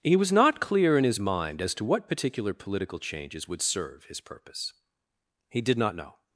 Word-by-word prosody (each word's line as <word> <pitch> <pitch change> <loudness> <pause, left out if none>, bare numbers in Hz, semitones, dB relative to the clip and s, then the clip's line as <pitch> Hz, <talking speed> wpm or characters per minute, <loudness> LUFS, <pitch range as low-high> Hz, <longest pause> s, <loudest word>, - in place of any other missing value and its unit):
He 165 +4 +6
was 195 0 +3
not 270 +10 +7
clear 180 -7 +4
in 135 - +4
his 120 -5 +2
mind 90 -5 -3
as 95 -1 -1
to 105 - -5
what 210 - 0
particular 130 - -2
political 95 0 -6
changes 75 0 -8
would - - -8
serve - - -1
his - - -9
purpose. - - -9 0.7
He 120 - -3
did 125 +1 +2
not 105 -5 0
know. 85 - -13
115 Hz, 200 wpm, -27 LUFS, -, 0.7 s, not